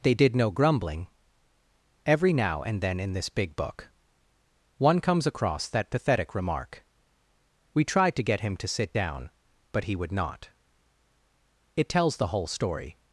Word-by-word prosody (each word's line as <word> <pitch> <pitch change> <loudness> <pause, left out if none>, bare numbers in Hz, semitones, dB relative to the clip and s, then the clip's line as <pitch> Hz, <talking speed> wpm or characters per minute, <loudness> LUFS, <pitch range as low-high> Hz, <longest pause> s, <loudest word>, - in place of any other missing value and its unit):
They 130 - +6
did 130 -1 +5
no 120 -3 +4
grumbling. 105 - +1 1.0
Every 155 +5 +5
now 125 -8 0
and 110 -4 -4
then 95 -1 -1
in 95 0 -4
this 95 -2 -3
big 95 -8 -3
book - - -7 0.9
one 150 +6 +6
comes 175 -2 +2
across 155 - -1
that - - -2
pathetic - - +1
remark: 85 -8 -5 0.9
"we 155 - +4
tried 185 0 +3
to 130 - -1
get 115 -4 +1
him 105 -3 -4
to - - -7
sit - - -2
down 65 -2 -3 0.4
but - - -1
he 105 - -2
would 90 -2 -6
not." 95 -5 -4 1.3
It 155 - +1
tells 170 -4 +2
the - - 0
whole 100 -6 -3
story. - - -4
110 Hz, 160 wpm, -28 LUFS, 95-150 Hz, 1.3 s, They